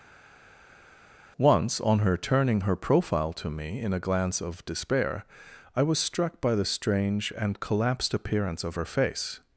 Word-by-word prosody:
Once, - - +4
on 110 -1 +3
her 95 -4 +3
turning 130 - +2
her 95 -2 0
profile 85 - +1
to 80 - -7
me 75 +5 -7
in 105 -4 -2
a 90 - 0
glance 95 0 0
of 85 +1 -8
despair, - - -2 0.5
I 130 - +3
was 155 +1 +2
struck 170 -1 -1
by 120 -4 +1
the 100 -2 +1
strange 100 +1 0
and 105 -2 -2
collapsed 115 +4 0
appearance 95 -6 -2
of 85 0 -6
her 85 -1 -3
face. - - -1
100 Hz, 155 wpm, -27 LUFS, 90-115 Hz, 0.5 s, Once